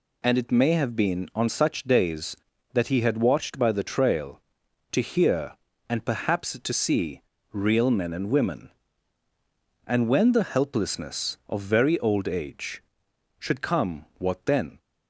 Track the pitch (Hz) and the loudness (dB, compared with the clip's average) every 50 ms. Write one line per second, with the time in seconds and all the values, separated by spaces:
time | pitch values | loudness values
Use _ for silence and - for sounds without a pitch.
0 | _ _ _ _ - 123 123 127 123 - 123 120 131 151 170 165 147 120 117 110 | _ _ _ _ 0 2 2 2 0 2 4 4 4 4 4 2 0 0 0 0
1 | 104 98 90 90 92 - _ 107 117 113 - - 151 156 - - - 127 131 117 | 0 2 0 -2 -4 -6 _ -2 -2 -2 2 0 0 0 0 -6 0 2 4 4
2 | 92 85 80 78 78 - - _ _ _ _ _ _ _ - 120 117 - 135 127 | 4 2 -2 -6 -8 -12 -14 _ _ _ _ _ _ _ -2 -2 0 2 0 2
3 | 113 120 107 110 113 120 135 156 - - - 139 127 113 104 101 95 - - - | 2 0 2 2 2 4 2 2 -2 -8 -2 0 0 2 2 0 -4 -2 0 2
4 | 131 123 92 78 71 69 67 _ _ _ _ _ _ _ _ _ _ _ - 131 | 2 2 2 0 -4 -8 -14 _ _ _ _ _ _ _ _ _ _ _ -4 -4
5 | 117 - - 180 180 135 92 82 73 69 - _ _ _ _ _ _ - 120 113 | -4 -2 0 2 2 2 2 0 -4 -8 -12 _ _ _ _ _ _ -6 -6 -4
6 | - - 110 - - - 165 175 - - - 123 _ - - - - - 151 110 | -2 -4 -4 -2 0 -2 -2 -2 -2 -10 -12 -10 _ -6 -6 -4 -2 0 0 0
7 | 87 76 69 - _ _ _ _ _ _ - 101 98 107 110 113 120 131 123 101 | 0 -4 -6 -12 _ _ _ _ _ _ -6 -2 0 2 2 4 2 2 2 0
8 | 87 85 82 90 98 101 123 147 123 95 73 57 - - _ _ _ _ _ _ | -2 -4 -4 -6 -4 0 0 0 0 0 -4 -8 -14 -20 _ _ _ _ _ _
9 | _ _ _ _ _ _ _ _ _ _ _ _ _ _ _ _ _ - 120 123 | _ _ _ _ _ _ _ _ _ _ _ _ _ _ _ _ _ -2 0 0
10 | 117 113 127 156 214 247 233 240 190 - - 131 143 139 - 113 95 - - - | 2 2 2 4 4 4 4 2 0 0 0 0 0 0 0 -2 -2 -2 -4 -8
11 | 80 69 - - - - - _ _ - - 101 98 95 110 110 127 151 170 - | -8 -10 -8 -8 -8 -8 -10 _ _ -8 -8 -6 -2 2 2 4 4 2 2 0
12 | - 110 104 101 95 101 90 87 76 69 - - - - - - _ _ _ _ | 2 0 0 0 0 -2 -4 -4 -6 -8 -12 -12 -14 -12 -12 -14 _ _ _ _
13 | _ _ _ _ _ _ _ _ - - 139 - - - 170 160 117 92 82 73 | _ _ _ _ _ _ _ _ -6 -6 -6 -4 -2 -2 0 0 0 -2 -4 -8
14 | - _ _ _ 90 92 90 _ _ - 143 135 85 71 - - _ _ _ _ | -12 _ _ _ -2 -2 -2 _ _ 0 0 0 0 -4 -10 -18 _ _ _ _
15 | _ | _